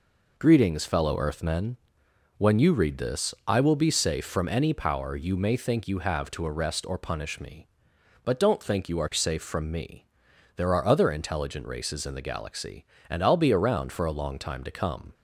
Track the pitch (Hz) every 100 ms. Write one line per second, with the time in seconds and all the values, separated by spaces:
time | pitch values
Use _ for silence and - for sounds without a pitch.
0 | _ _ _ _ 151 156 101 78 - 85
1 | 76 - - - 80 80 107 123 _ _
2 | _ _ _ _ 104 107 170 135 78 65
3 | 62 69 - - - 110 147 147 160 -
4 | 90 69 - 95 87 117 156 156 80 69
5 | 67 69 80 95 101 127 - 117 - 95
6 | 92 78 71 - 80 76 78 - - 90
7 | - 80 76 - 71 80 - _ _ _
8 | _ _ - 127 202 208 - 101 90 82
9 | 78 - - 80 - 87 80 80 - -
10 | _ _ _ _ _ - 90 90 80 156
11 | 160 76 - 78 73 73 58 64 - 76
12 | - 67 65 60 52 - 50 50 _ _
13 | - 110 110 170 156 95 113 104 67 -
14 | 82 73 71 67 - 65 - - 92 58
15 | - -